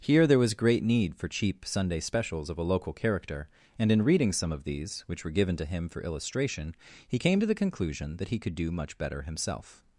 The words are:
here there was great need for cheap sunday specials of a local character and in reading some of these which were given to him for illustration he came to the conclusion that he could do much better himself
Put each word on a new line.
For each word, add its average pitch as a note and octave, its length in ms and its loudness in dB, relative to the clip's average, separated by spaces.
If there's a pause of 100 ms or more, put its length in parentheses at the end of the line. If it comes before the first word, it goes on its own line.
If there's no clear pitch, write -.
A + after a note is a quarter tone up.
here D#3 220 6
there C#3+ 140 8
was A2+ 160 4
great A#2 260 4
need A2 340 2
for - 120 -6
cheap - 360 -2
sunday F2+ 360 -2
specials D#2 500 -4
of E2 80 -6
a E2+ 60 -2
local F2+ 280 0
character D#2+ 580 -4 (280)
and A2 140 2
in G#2+ 100 6
reading C3+ 300 4
some F2 180 -2
of D2 140 -6
these D2 440 -6
which F2 180 -8
were E2 40 -6
given F2+ 280 2
to D#2+ 80 -4
him E2+ 240 -4
for - 120 -10
illustration E2 720 -6 (320)
he B2 140 -4
came F#3 220 4
to A3+ 40 2
the G#3+ 80 0
conclusion D#2+ 600 -4
that F#2 140 -6
he A2+ 100 -2
could E2+ 160 -6
do E2 160 -2
much E2 260 -6
better C#2 260 -6
himself D#2+ 600 -8 (140)